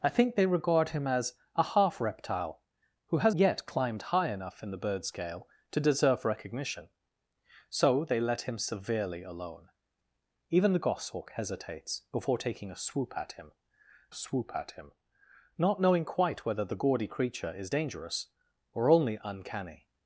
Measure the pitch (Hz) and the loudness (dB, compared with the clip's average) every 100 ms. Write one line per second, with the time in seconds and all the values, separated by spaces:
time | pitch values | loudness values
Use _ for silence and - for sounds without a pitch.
0 | 143 - 240 - 190 175 - 165 156 151 | 2 4 4 4 2 2 4 2 2 -2
1 | 139 127 120 _ _ - 165 208 196 - | 0 0 -2 _ _ -2 2 4 2 2
2 | 110 - - 95 85 - _ _ _ _ | -4 -4 -6 -4 -4 -8 _ _ _ _
3 | _ 160 208 170 190 - - - 127 107 | _ 2 2 4 2 2 -4 -2 -2 -4
4 | - 180 165 98 95 - 107 95 107 98 | 0 0 0 -4 -6 -8 -8 -4 -2 -2
5 | - - 87 87 - _ _ - 147 131 | -4 -6 -6 -8 -12 _ _ 0 2 4
6 | 143 123 117 107 101 120 139 - 82 _ | 4 4 0 -2 -6 -6 -6 -8 -14 _
7 | _ _ _ _ _ - _ - 143 127 | _ _ _ _ _ -20 _ 4 6 6
8 | 160 117 117 120 - 113 - 101 98 113 | 2 2 2 0 -4 -6 -4 -6 -2 0
9 | 98 87 92 87 87 82 82 _ _ _ | 0 -4 -8 -8 -8 -10 -18 _ _ _
10 | _ _ _ _ _ 170 196 180 139 - | _ _ _ _ _ 4 4 4 2 -2
11 | - 92 - - 101 95 - 80 - - | -6 -10 -8 -6 -6 -6 -8 -10 -8 -10
12 | _ 117 - 123 123 110 101 87 - 143 | _ -4 0 0 -2 -6 -10 -8 -6 -4
13 | 123 - 82 - 78 _ _ _ _ - | -4 -6 -8 -12 -18 _ _ _ _ -20
14 | _ - - 135 - 76 - - 73 _ | _ -14 -4 -4 -4 -8 -8 -14 -18 _
15 | _ _ _ - _ - 175 190 185 180 | _ _ _ -20 _ -2 0 4 4 4
16 | 160 - 175 117 113 104 98 95 139 127 | 2 0 0 0 -2 -2 -2 0 2 2
17 | 107 - 127 - 82 90 95 151 156 - | 0 -2 -2 -2 -8 -6 -2 -2 -2 -6
18 | 85 - - _ _ _ _ 110 123 165 | -6 -8 -8 _ _ _ _ 0 6 6
19 | 131 107 107 95 - 107 90 80 _ _ | 6 -2 -6 -8 -8 -8 -8 -14 _ _